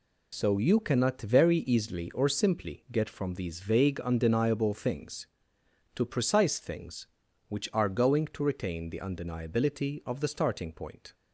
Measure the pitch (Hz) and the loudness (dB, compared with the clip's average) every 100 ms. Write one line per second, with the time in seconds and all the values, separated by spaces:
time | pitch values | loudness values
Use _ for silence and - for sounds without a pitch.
0 | _ _ _ - 107 98 127 220 214 131 | _ _ _ -2 2 2 4 2 4 2
1 | 127 - 101 127 170 170 127 120 104 90 | 2 -2 4 6 6 4 2 0 0 -6
2 | 85 - 139 - 196 175 87 73 - 117 | -6 0 0 2 0 0 -6 -12 -4 -2
3 | 107 - 95 92 87 87 95 113 143 135 | -2 -4 -6 -4 -6 -6 0 4 4 0
4 | 127 123 117 113 113 110 107 104 123 73 | -2 2 4 4 2 2 0 0 -2 -4
5 | - - - _ _ _ _ _ _ - | -8 -16 -16 _ _ _ _ _ _ -4
6 | 120 - - 208 190 - - 85 82 - | -2 -2 2 2 2 0 -8 -10 -10 -14
7 | - _ _ _ _ 104 - 110 104 95 | -16 _ _ _ _ -6 -2 0 0 2
8 | 127 147 156 - 147 139 95 85 82 85 | 2 2 -2 -2 -2 0 -4 -4 -6 -6
9 | 95 87 85 82 82 117 143 - 139 147 | -6 -6 -6 -6 -4 0 0 0 -4 -4
10 | - 131 147 - 147 - 82 - 76 - | -8 -4 -4 -2 -2 -2 -8 -8 -12 -12
11 | - _ _ | -20 _ _